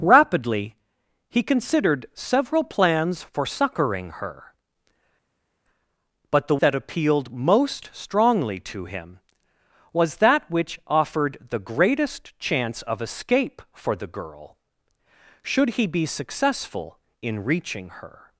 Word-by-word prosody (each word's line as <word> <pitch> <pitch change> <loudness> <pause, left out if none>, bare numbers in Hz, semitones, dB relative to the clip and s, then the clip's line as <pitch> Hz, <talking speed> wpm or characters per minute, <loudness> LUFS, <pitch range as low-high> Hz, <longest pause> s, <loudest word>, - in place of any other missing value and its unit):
Rapidly 125 - +6 0.5
he 240 0 +2
considered 250 - +1
several 285 +5 +1
plans 175 - +2
for 145 - -4
succoring 135 - -1
her; - - -11 1.7
but 145 -1 +2
the 150 - +4
that 140 0 +4
appealed 145 -2 0
most 195 - +2
strongly 200 - +2
to 95 -1 -10
him 90 0 -11 0.7
was 165 -2 +1
that 250 - +5
which 170 0 -2
offered 150 -2 +1
the 120 -2 -6
greatest 190 - 0
chance 125 -8 -1
of 115 0 -5
escape 250 - -1
for - - -3
the - - -10
girl - - -13 0.9
should 265 -4 +1
he 225 - +3
be 165 -2 -1
successful 275 - -3 0.2
in 110 -4 -5
reaching 125 - -2
her. - - -18
155 Hz, 115 wpm, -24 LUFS, -, 1.7 s, Rapidly